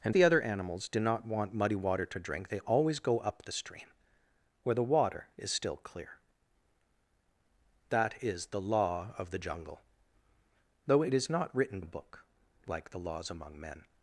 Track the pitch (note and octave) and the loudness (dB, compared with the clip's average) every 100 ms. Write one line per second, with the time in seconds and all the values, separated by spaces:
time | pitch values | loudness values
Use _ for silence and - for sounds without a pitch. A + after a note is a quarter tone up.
0 | G#2+ C#3+ F3 E3 A2+ G2+ F#2 F2 - A2+ | 2 6 6 6 2 -2 -4 -6 -4 0
1 | A2 A2+ A#2 A2 G#2 G#2+ G#2 G2+ F#2+ F#2+ | 2 0 -2 -2 -2 0 2 2 2 0
2 | F2 F#2+ F2 D2+ - G2+ - A#2+ D#3 C#3+ | -2 -6 -6 -8 -6 -6 2 4 4 0
3 | - A#2 G#2 - - - - F2 - _ | 0 2 0 -6 -10 -10 -10 -16 -20 _
4 | _ _ _ _ _ _ B2+ A#2 A#2+ D#3 | _ _ _ _ _ _ 0 0 4 4
5 | A2+ E2 - - F#2+ - G2 D2+ - F2+ | 4 0 -14 -10 -6 -4 -4 -6 -10 -12
6 | D#2 - _ _ _ _ _ _ _ _ | -14 -16 _ _ _ _ _ _ _ _
7 | _ _ _ _ _ _ _ _ _ A#2 | _ _ _ _ _ _ _ _ _ 2
8 | A2 - A#2 F2 - G#2 F#2+ A2 F#2 F2 | 2 0 -4 -4 -4 -4 2 4 4 0
9 | F#2 - F#2 F#2 E2+ E2 D#2 - _ _ | -6 -8 -6 -6 -4 -6 -8 -14 _ _
10 | _ _ _ _ _ _ _ _ - C#3+ | _ _ _ _ _ _ _ _ 4 4
11 | D#3 C3+ - E3 - B2 - G2 E2 E2 | 6 2 2 0 0 0 0 -2 -8 -12
12 | - - _ _ _ _ - E2 - F#2 | -12 -20 _ _ _ _ -8 -8 -6 -8
13 | F2 D#2+ E2 E2+ D2 D2 D#2 D2+ - _ | -6 -8 -8 -10 -12 -12 -14 -14 -18 _